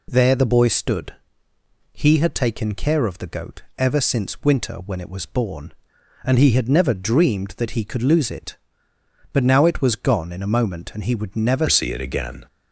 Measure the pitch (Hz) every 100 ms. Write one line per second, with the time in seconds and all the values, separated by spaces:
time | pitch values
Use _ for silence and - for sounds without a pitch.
0 | - 123 127 131 123 120 120 - - 95
1 | - - _ _ _ _ _ _ _ -
2 | 151 151 165 - 123 - 107 101 143 156
3 | 113 87 90 85 87 - - - 131 143
4 | - 120 95 - 143 139 - 87 92 92
5 | 87 95 - 131 107 78 78 - _ _
6 | _ _ - 135 143 117 113 151 170 95
7 | 98 123 170 98 95 - 117 117 107 120
8 | 127 165 131 85 - - _ _ _ _
9 | _ _ - 143 123 135 165 - 131 -
10 | - 104 82 90 98 117 110 85 - 107
11 | 98 117 104 113 110 131 156 - 60 60
12 | 65 69 62 62 - _ _